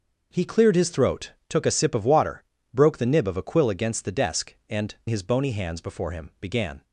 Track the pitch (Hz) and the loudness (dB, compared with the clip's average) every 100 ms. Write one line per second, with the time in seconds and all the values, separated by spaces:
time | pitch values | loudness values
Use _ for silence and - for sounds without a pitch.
0 | _ _ _ - 175 - 226 175 170 - | _ _ _ -4 0 4 6 4 0 2
1 | 110 76 - _ _ 156 127 - 151 120 | 2 0 -10 _ _ 0 0 0 0 0
2 | 107 151 92 - _ _ _ 113 151 151 | 2 2 2 -6 _ _ _ 4 4 4
3 | 120 156 98 90 - 165 127 95 113 113 | 2 2 0 -4 -2 0 0 0 -4 -4
4 | - 95 104 - - _ _ 107 107 - | -6 -2 -2 -4 -10 _ _ -6 -6 -8
5 | - 110 92 123 139 107 85 82 101 - | -6 -6 -2 -2 -2 -4 -6 -6 -10 -8
6 | 85 82 80 _ 98 120 90 69 _ | -6 -8 -12 _ -6 -4 -4 -8 _